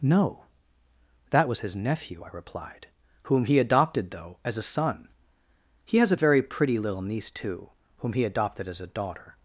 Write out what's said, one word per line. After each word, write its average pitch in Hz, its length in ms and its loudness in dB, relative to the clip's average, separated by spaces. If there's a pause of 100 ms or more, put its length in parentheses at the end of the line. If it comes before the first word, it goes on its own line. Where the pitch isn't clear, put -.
'No. 156 420 2 (840)
That 151 180 4
was 120 140 -4
his 95 160 -8
nephew,' 98 480 -4
I 80 60 -16
replied; - 580 -14 (380)
'whom 131 220 2
he 139 120 4
adopted, 127 540 2
though, 85 320 -14
as 117 120 -4
a 110 60 -4
son. - 460 -4 (760)
He - 140 2
has 233 140 4
a 185 40 4
very 147 280 6
pretty 131 360 0
little 101 240 -4
niece 104 280 -6
too, - 400 -8 (280)
whom 117 160 -4
he 127 100 0
adopted 101 440 -2
as 90 140 -10
a 90 60 -12
daughter. - 460 -10 (100)